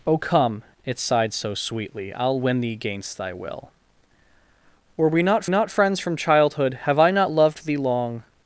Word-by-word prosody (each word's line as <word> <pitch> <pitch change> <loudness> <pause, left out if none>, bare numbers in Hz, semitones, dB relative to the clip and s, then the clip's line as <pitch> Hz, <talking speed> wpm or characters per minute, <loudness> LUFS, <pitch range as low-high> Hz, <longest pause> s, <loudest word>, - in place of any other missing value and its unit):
"O 160 0 +3
come!" 120 -10 +1 0.2
it 125 -1 -6
sighed 115 -4 0
so 105 -1 -4
sweetly; 100 -2 -7
"I'll 130 +2 -1
win 125 -1 0
thee 115 -2 -4
'gainst 100 -2 -7
thy - - -7
will. - - -12 1.3
"Were 160 -1 +3
we 165 +2 +2
not 205 +2 +2
not 200 +2 +1
friends 195 -1 +2
from 170 -2 -4
childhood? 150 -4 +2
Have 145 +1 0
I 165 +2 +7
not 190 -3 +2
loved 155 -1 +2
thee 150 -2 -2
long? 120 -3 -3
140 Hz, 175 wpm, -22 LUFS, 120-165 Hz, 1.3 s, I